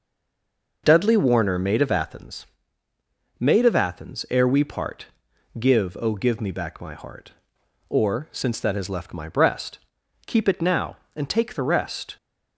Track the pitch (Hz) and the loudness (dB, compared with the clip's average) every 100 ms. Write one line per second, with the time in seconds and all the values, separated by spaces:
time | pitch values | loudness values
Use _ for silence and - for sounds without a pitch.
0 | _ _ _ _ _ _ _ _ - 165 | _ _ _ _ _ _ _ _ 4 4
1 | 202 226 135 120 101 92 95 113 135 90 | 6 4 4 4 2 0 2 2 2 0
2 | 78 - - - - _ _ _ _ _ | -2 -10 -16 -18 -20 _ _ _ _ _
3 | _ _ _ _ 127 196 240 170 90 - | _ _ _ _ 2 4 4 2 0 -4
4 | 85 117 - 127 127 143 143 - 78 - | -14 -12 -2 2 4 2 0 -4 -6 -8
5 | - _ _ _ _ 113 123 120 92 - | -20 _ _ _ _ -2 2 4 2 -2
6 | 113 104 120 107 104 92 85 - 85 76 | -4 0 -2 0 -4 -4 -8 -8 -12 -12
7 | - 55 - _ _ _ _ _ _ 139 | -14 -16 -20 _ _ _ _ _ _ 0
8 | 107 113 151 - 127 113 110 98 92 92 | 2 -2 -6 -4 -4 -2 -2 -2 -4 -6
9 | - 85 80 131 151 - - - _ _ | -6 -10 -6 2 2 0 -14 -16 _ _
10 | _ _ - 220 214 180 170 160 80 - | _ _ -2 0 0 0 0 0 -4 -10
11 | _ - 143 226 233 - 131 165 82 - | _ -10 -2 -2 -2 -4 -2 -2 -2 -10
12 | - - _ _ _ | -14 -18 _ _ _